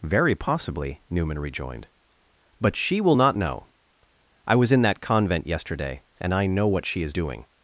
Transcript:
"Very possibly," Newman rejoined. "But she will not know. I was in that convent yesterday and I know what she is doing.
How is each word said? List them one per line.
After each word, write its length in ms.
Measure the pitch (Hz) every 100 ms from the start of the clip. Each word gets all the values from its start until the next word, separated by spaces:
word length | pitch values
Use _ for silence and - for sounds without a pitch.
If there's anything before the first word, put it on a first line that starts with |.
"Very 340 | 80 101 165
possibly," 640 | - - 156 - 76 69 69 _
Newman 300 | 87 80 76
rejoined. 480 | 73 65 65 60 - _ _ _ _ _ _ _
"But 160 | 113
she 260 | - - 196
will 140 | 190
not 240 | 131 135 107
know. 320 | 85 60 - _ _ _ _ _ _ _ -
I 100 | 117
was 160 | 120
in 100 | 131
that 180 | 113 95
convent 460 | - 110 101 87 73
yesterday 560 | 82 - 76 71 65 _ _
and 140 | 90
I 120 | 92 95
know 220 | 95 104
what 180 | 92 -
she 180 | 92
is 100 | 78
doing. 340 | 71 78 55 - _